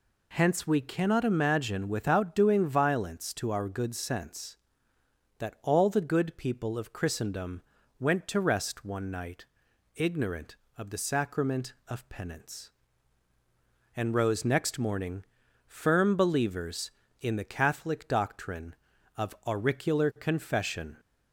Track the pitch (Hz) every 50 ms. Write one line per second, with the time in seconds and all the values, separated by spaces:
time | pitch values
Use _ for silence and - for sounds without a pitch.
0 | _ _ _ _ _ _ - - 165 175 175 - - 156 156 147 127 - - -
1 | 180 196 214 233 240 226 190 160 147 147 151 156 135 110 98 95 98 101 104 107
2 | - 147 156 196 214 170 - - 202 214 208 202 185 151 131 143 143 143 143 123
3 | 98 85 80 - - - - - - 113 107 101 101 98 95 - 123 120 117 -
4 | - - 135 101 76 73 - - - - - _ _ _ _ _ _ _ _ _
5 | _ _ _ _ _ _ _ _ 113 107 - _ - 139 143 165 185 208 196 214
6 | 165 139 160 165 170 165 _ - - 131 120 - 117 110 113 120 110 - - -
7 | - 156 - - 117 104 92 95 92 90 90 87 _ _ _ _ _ _ _ _
8 | 123 143 175 190 - - - 202 190 165 113 98 - - - - - 101 98 98
9 | 98 95 95 90 87 87 90 - - _ _ _ _ _ _ _ _ _ _ -
10 | 156 170 175 160 120 95 87 80 73 - - _ _ _ _ - 110 101 104 -
11 | - - 139 139 143 143 - - 139 131 131 131 123 - - _ _ - 120 -
12 | - _ - - 95 85 80 76 - - - - - - _ _ _ _ _ _
13 | _ _ _ _ _ _ _ _ _ _ _ _ _ _ _ _ _ _ _ 123
14 | 117 117 113 117 117 113 110 104 - 117 131 156 - - - - 120 107 101 95
15 | 95 87 90 98 - _ _ _ _ _ _ _ _ _ - - - 156 160 180
16 | 190 202 202 180 185 180 160 139 120 101 90 92 85 82 87 - - - _ _
17 | _ _ _ _ - 120 113 104 98 _ - - 135 143 147 - - 160 156 147
18 | - _ 131 110 101 - - - - - 90 82 82 85 - _ _ _ _ _
19 | _ _ _ - 110 98 - _ _ 120 110 104 107 139 135 - - 165 156 151
20 | 151 147 - - - 160 160 156 - - 135 110 98 - - 90 78 78 73 -
21 | _ _ _ _ _ _